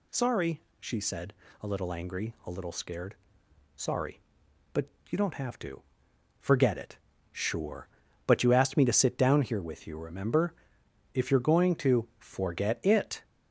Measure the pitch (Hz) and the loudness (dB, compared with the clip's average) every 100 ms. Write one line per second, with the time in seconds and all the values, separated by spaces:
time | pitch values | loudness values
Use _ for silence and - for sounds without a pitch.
0 | _ - 247 233 170 160 _ _ - 110 | _ -2 0 2 -2 -4 _ _ -6 -6
1 | - 90 92 - - - 104 98 90 85 | -4 -6 -10 -14 -20 -12 -6 -4 -4 -4
2 | 90 92 113 - - 90 87 - - 85 | -6 -6 -8 -8 -10 -8 -8 -10 -10 -10
3 | 95 - _ _ _ _ _ - - 110 | -10 -14 _ _ _ _ _ -10 -6 -4
4 | 78 - _ _ _ _ _ - 135 _ | -6 -10 _ _ _ _ _ -6 -6 _
5 | _ 180 202 - 131 - 69 67 _ _ | _ -4 -4 -4 -8 -8 -12 -14 _ _
6 | _ _ _ _ - 135 117 76 - - | _ _ _ _ 2 4 4 2 -10 -18
7 | _ _ _ - - 85 76 67 - _ | _ _ _ -8 -6 -4 -6 -10 -16 _
8 | _ _ - 123 123 123 131 - 123 - | _ _ 2 4 6 4 4 4 4 4
9 | 127 - 131 147 127 107 82 76 - 78 | 2 2 4 4 2 -2 -4 -10 -10 -10
10 | 82 90 101 151 170 - _ _ _ _ | -8 -6 0 2 0 -6 _ _ _ _
11 | _ 131 - 135 127 165 180 160 135 123 | _ -6 2 2 4 4 2 2 2 2
12 | 110 _ - - 92 85 101 117 185 220 | 0 _ -14 -6 -4 -2 -2 0 2 2
13 | - - _ _ _ | 0 -14 _ _ _